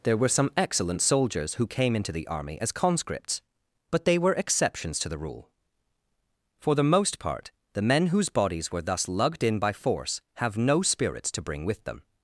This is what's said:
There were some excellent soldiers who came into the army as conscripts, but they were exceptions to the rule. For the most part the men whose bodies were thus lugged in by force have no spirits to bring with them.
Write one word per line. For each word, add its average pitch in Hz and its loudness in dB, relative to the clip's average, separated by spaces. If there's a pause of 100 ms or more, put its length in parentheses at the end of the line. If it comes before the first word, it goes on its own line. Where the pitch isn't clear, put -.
There 113 4
were 123 4
some 139 2
excellent 90 0
soldiers 120 0
who 117 0
came 123 0
into 101 -2
the 80 -6
army 76 -6
as 113 -4
conscripts, - -2 (480)
but 165 0
they 175 6
were 180 2
exceptions - -2
to 80 -4
the 78 -6
rule. 67 -10 (1080)
For 151 2
the 143 4
most 185 2
part - -6 (220)
the 101 -2
men 143 4
whose 190 2
bodies 90 0
were 87 -2
thus 90 -2
lugged 117 0
in 110 2
by 104 2
force 92 -4 (140)
have 110 -2
no 143 4
spirits 95 -2
to 95 -8
bring 76 -6
with 104 -4
them. 65 -10 (220)